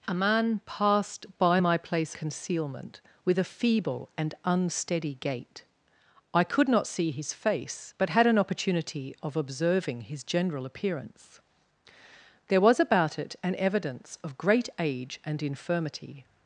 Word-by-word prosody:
A 195 - -1
man 220 +3 +3
passed 205 0 +1
by 180 -1 +5
my 175 -2 +4
place 165 -1 -3
concealment 155 -2 -5 0.2
with 180 0 +2
a 185 - +3
feeble 220 - -1
and 155 -1 -3
unsteady 175 -4 0
gait. 130 -2 -7 0.7
I 175 +1 +5
could 280 +11 +3
not 225 -5 +4
see 170 -3 -1
his 150 -1 -5
face, 215 -2 -3
but 190 - +1
had 230 +1 +6
an 230 -2 +6
opportunity 175 -7 -1
of 155 -1 -7
observing 155 -1 0
his 140 +3 -10
general 175 -4 -1
appearance. 150 - -7 1.1
There 190 -1 +5
was 230 - +7
about 165 - +4
it 150 - -6
an 180 0 -1
evidence 190 -9 -2
of 145 -5 -10
great 215 +7 +3
age 140 -5 -4
and 150 0 -5
infirmity. 145 -2 -5
175 Hz, 140 wpm, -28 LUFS, 150-195 Hz, 1.1 s, was